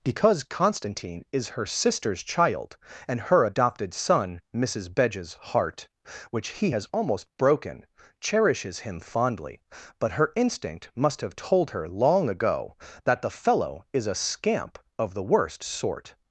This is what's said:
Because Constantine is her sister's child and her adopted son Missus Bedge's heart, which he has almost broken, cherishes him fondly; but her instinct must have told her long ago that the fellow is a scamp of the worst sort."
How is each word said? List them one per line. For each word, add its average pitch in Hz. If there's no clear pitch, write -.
Because 170
Constantine 104
is 131
her 113
sister's -
child 113
and 123
her 165
adopted 107
son 95
Missus 113
Bedge's 98
heart, -
which -
he 190
has 110
almost -
broken, 131
cherishes 165
him 90
fondly; 92
but 113
her 151
instinct 151
must 143
have 104
told 180
her 85
long 135
ago 87
that 123
the 113
fellow 98
is 120
a 101
scamp -
of 98
the 98
worst 135
sort." -